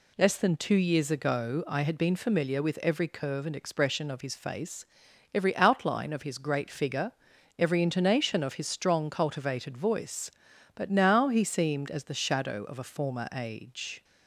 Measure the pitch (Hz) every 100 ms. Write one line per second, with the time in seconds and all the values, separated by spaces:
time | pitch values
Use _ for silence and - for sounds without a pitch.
0 | _ - 190 - 196 160 - 196 180 165
1 | 147 151 139 123 117 143 - 160 147 160
2 | 170 185 - 190 131 135 156 147 165 156
3 | 170 - 143 139 151 139 - - 139 -
4 | 151 131 135 - - 95 165 - - _
5 | - - _ 214 190 - 190 254 160 113
6 | 139 151 147 123 139 143 - - 139 135
7 | 208 _ _ _ _ - 170 175 170 185
8 | 185 247 - 185 135 - 156 - 185 165
9 | 151 - 156 151 139 127 - 123 202 214
10 | - - - _ _ - - - - 196
11 | 190 220 269 226 196 - 160 143 143 151
12 | - 117 - 135 135 107 - 127 127 -
13 | 139 123 113 131 117 110 117 - - -
14 | _ _